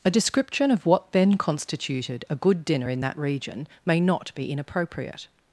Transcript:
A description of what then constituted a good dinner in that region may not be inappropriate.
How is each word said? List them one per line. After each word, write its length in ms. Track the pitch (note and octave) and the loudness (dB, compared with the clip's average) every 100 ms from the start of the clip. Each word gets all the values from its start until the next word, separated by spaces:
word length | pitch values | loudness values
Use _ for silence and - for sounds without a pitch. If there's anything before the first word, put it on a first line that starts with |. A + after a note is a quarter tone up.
A 60 | - | 4
description 600 | A3 - C4 C4+ - C#4 | 2 2 -2 -2 0 2
of 140 | A3+ | 2
what 260 | E3+ F#3 - | 4 2 4
then 260 | F#3+ F#3+ G3 | 2 4 4
constituted 880 | - D3 - - - C3 B2+ A#2+ - | 0 -2 -4 -8 -4 -4 -4 -8 -6
a 60 | |
good 300 | C#3+ F#3+ F3+ | 0 2 2
dinner 240 | D3+ C#3+ B2 | 0 -2 0
in 140 | B2+ | -2
that 180 | C3 D3 | -4 -2
region 480 | C#3+ C#3 - G#2+ D3+ - | -4 -4 -6 -10 -12 -8
may 140 | - E3 | 0 2
not 320 | F3+ F3 - | 4 0 -4
be 180 | - C3+ | -8 -6
inappropriate. 760 | C#3+ C#3+ F3+ E3+ - C3 - - _ _ | -6 -4 -4 -4 -6 -10 -12 -20 _ _